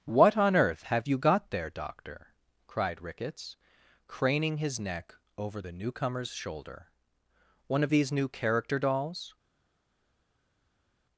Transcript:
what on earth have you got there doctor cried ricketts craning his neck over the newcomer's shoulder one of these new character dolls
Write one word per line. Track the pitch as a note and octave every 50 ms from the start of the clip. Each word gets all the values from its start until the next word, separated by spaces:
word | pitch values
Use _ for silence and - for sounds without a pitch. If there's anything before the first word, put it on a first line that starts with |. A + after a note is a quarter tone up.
| _
what | G2+ A2 B2+ D#3+ G#3 G#3
on | A3 G3+ G3+ F#3+
earth | F3 B2+ F2 D#2+ - -
have | - A#2 A#2+ A#2
you | C#3 C3+ B2+
got | C3+ D3+ F3 G#3 - -
there | - F#2 E2 D#2
doctor | - D#2+ D2+ D2 - - _ D2+ - - - _ _ _ _ _ _ _ _
cried | - - A2+ G2 F#2 E2+ D#2+ E2
ricketts | E2+ - - A2+ C#3+ - - - - - _ _ _ _ _ _ _ _ _ _
craning | - - - C3+ C3 C#3 D3+ D#3 D#3+ D#3
his | D3+ D#3 D3 B2+ G#2+
neck | G#2 F#2+ F2 E2+ - - - _ _ _ _
over | - G#2 G#2 G2+ G#2
the | F2+ F2+ F2
newcomer's | F2 G2+ B2 A#2+ - C#3+ B2+ B2 B2+ B2 -
shoulder | - - - G2 D#2+ D2+ C2+ - C2+ - F2 _ _ _ _ _ _ _ _ _ _ _ _ _ _ _ _
one | _ C3 C#3+ D3
of | C3+
these | D3+ D3 C#3+ B2+
new | C#3+ C#3 C#3 C3+
character | - - - A2 A2+ A#2 - - C#3
dolls | C#3 C#3 C3+ C3+ C3+ C#3 D#3+ F3+ - - - - _ _ _ _ _ _ _ _ _ _ _ _ _ _ _ _ _ _ _ _ _ _ _ _ _ _ _ _ _ _ _ _ _ _ _ _